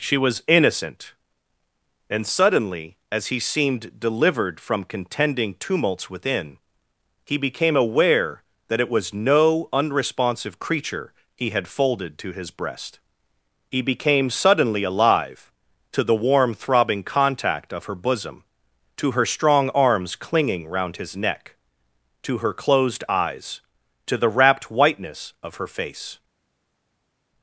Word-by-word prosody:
She 140 - +1
was 130 -3 0
innocent. 165 -2 +3 1.0
And 105 +1 -3
suddenly, 95 - +1
as 110 -1 -2
he 130 - -1
seemed 125 -1 -1
delivered 115 -1 0
from 100 - -3
contending 115 +5 -2
tumults 155 - -3
within, 90 - -4 0.7
he 145 - -2
became 145 +3 0
aware 115 -5 +3 0.3
that 115 - -2
it 125 - +1
was 100 -6 -2
no 150 +9 +3
unresponsive 130 - -1
creature 155 +6 -5 0.2
he 120 -3 -4
had 100 -4 -3
folded 120 - -2
to 95 - -9
his 90 -2 -9
breast. - - -9 0.7
He 130 -1 -2
became 135 +1 +2
suddenly 115 - +4
alive 100 +4 +1 0.4
to - - 0
the 115 - +3
warm, 125 +1 +2
throbbing 120 -5 +1
contact 140 +3 0
of - - -8
her 100 - -7
bosom, 110 +4 -4 0.5
to 140 - -1
her 120 -2 +1
strong 145 -3 +3
arms 120 -10 +2
clinging 135 - -1
round 90 0 -4
his - - -9
neck, - - -4 0.7
to - - -3
her - - -2
closed 130 -4 +1
eyes, - - -3 0.5
to - - -1
the 115 - +2
rapt 135 +3 +4
whiteness 145 +6 +1
of - - -12
her - - -6
face. - - -9
125 Hz, 130 wpm, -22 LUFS, 105-140 Hz, 1.0 s, suddenly